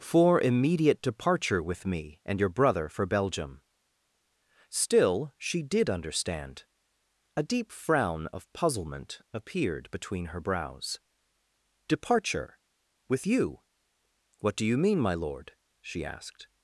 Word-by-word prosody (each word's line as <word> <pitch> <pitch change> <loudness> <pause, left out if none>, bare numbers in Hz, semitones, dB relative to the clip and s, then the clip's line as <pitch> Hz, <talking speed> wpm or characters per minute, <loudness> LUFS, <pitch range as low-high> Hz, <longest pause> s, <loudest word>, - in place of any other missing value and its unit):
"For 170 +1 +6
immediate 145 +6 +4
departure 130 - +1
with 90 +3 -6
me 75 -5 -5
and 100 -1 -2
your 100 - +4
brother 85 -3 +3
for 100 +4 -2
Belgium." 85 -8 -2 1.1
Still 140 +9 +3
she 175 - -2
did 215 +10 +1
understand. 80 -4 -3 0.7
A 150 - +1
deep 235 +5 -2
frown 85 - +1
of 95 - -14
puzzlement 85 - -3
appeared - - -4
between 90 -2 -6
her 85 +2 -9
brows. - - -4 0.9
"Departure? - - 0 0.5
with 130 +6 -1
you? 240 +6 +1 0.8
what 105 0 0
do 110 - 0
you 120 +3 +3
mean, 200 +5 +4
my 95 -8 +2
lord?" 85 - -7 0.3
she - - -7
asked. - - -12
100 Hz, 125 wpm, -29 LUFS, -, 1.1 s, For